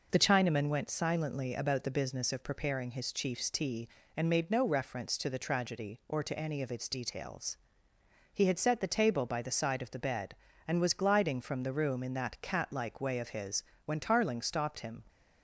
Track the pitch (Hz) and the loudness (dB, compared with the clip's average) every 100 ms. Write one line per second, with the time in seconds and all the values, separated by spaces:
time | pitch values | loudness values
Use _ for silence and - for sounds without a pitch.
0 | _ 175 - 196 185 147 147 147 - - | _ 4 6 6 6 4 2 0 -2 -2
1 | 165 170 151 - 127 123 143 139 135 135 | 0 0 0 -2 -2 -2 0 0 0 0
2 | 131 127 120 131 - 139 147 135 123 123 | 0 0 -2 -2 -6 -4 -2 -2 -4 -4
3 | - - 135 120 - - 147 117 117 - | -4 -2 -4 -2 -2 -2 -2 -2 -8 -16
4 | _ - 165 165 165 226 247 139 - 127 | _ -2 2 2 4 2 4 2 0 -8
5 | 110 - 143 127 - 131 120 117 104 110 | -4 -2 -2 -4 -2 -2 -2 -6 -8 -10
6 | _ 151 143 - 156 147 127 120 - 131 | _ -4 -2 -4 -4 -4 -4 -6 -4 -4
7 | 120 - 135 - - - _ _ _ _ | -6 -8 -10 -8 -8 -10 _ _ _ _
8 | _ _ _ - 190 180 247 240 190 - | _ _ _ 2 2 4 2 2 0 4
9 | 220 160 120 120 120 - 147 131 123 123 | 4 4 0 -2 0 0 2 -2 -4 -4
10 | 135 117 95 - _ - - 170 175 - | -2 -2 -4 -10 _ -14 0 2 2 4
11 | 196 208 170 127 - 131 127 135 151 127 | 4 4 4 -2 -4 -2 -2 0 0 0
12 | 127 131 123 - - 180 - 143 117 - | -2 -2 -4 -6 -4 -2 -2 -4 -4 -4
13 | 135 127 117 110 98 - - _ - 151 | -2 -2 -4 -6 -4 -4 -6 _ -4 -4
14 | - 233 185 120 - 160 151 - 113 113 | 2 2 2 -2 -2 0 -2 -4 -10 -10
15 | - _ _ _ | -16 _ _ _